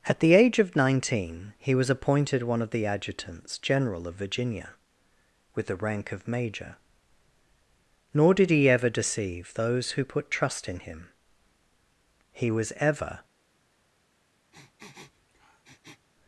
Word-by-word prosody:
At -, -, 0 dB
the 165 Hz, +1 st, +7 dB
age 225 Hz, +4 st, +8 dB
of 200 Hz, -6 st, +2 dB
nineteen 120 Hz, -, 0 dB
he 135 Hz, -2 st, 0 dB
was 130 Hz, 0 st, +2 dB
appointed 140 Hz, 0 st, +1 dB
one 120 Hz, -1 st, -1 dB
of 110 Hz, -, -9 dB
the 110 Hz, -3 st, -2 dB
adjutants 100 Hz, -1 st, -7 dB
general 120 Hz, -11 st, -1 dB
of 85 Hz, -, -11 dB
Virginia, 100 Hz, 0 st, -6 dB, 0.8 s
with -, -, -6 dB
the -, -, -4 dB
rank 105 Hz, +2 st, -6 dB
of 95 Hz, 0 st, -11 dB
major, 120 Hz, -3 st, -6 dB, 1.3 s
nor 155 Hz, +5 st, +6 dB
did 195 Hz, -1 st, +4 dB
he 145 Hz, -4 st, +6 dB
ever 125 Hz, -1 st, +5 dB
deceive 100 Hz, -6 st, -4 dB
those 120 Hz, +2 st, -1 dB
who 140 Hz, -, -2 dB
put 145 Hz, +2 st, -6 dB
trust -, -, -2 dB
in 90 Hz, -1 st, -8 dB
him. 85 Hz, 0 st, -16 dB, 1.2 s
He 120 Hz, -, -3 dB
was 110 Hz, -1 st, -2 dB
ever 150 Hz, 0 st, -1 dB
120 Hz, 125 wpm, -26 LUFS, 100-140 Hz, 1.3 s, age